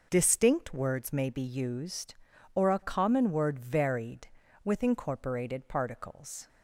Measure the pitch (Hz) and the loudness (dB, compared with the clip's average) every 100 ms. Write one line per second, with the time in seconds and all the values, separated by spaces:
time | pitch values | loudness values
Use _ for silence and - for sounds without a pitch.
0 | _ 180 - - 226 330 - 131 131 131 | _ 2 4 6 4 4 -2 -4 -2 -2
1 | - 143 135 123 127 127 127 123 170 - | -2 -2 -2 -4 -6 -4 -4 -4 -6 -10
2 | - - - - - - 190 190 - - | -12 -18 -20 -20 -6 0 2 2 -2 0
3 | 196 262 233 156 151 139 123 151 143 123 | 2 4 2 2 0 -2 -2 0 2 0
4 | 113 127 - - _ - 202 208 247 240 | -4 -12 -18 -20 _ -8 -4 0 0 0
5 | - 131 135 123 123 131 - 147 123 117 | -2 -4 -4 -4 -4 -8 -4 -2 -2 -4
6 | 92 - 139 - - _ | -14 -14 -14 -14 -16 _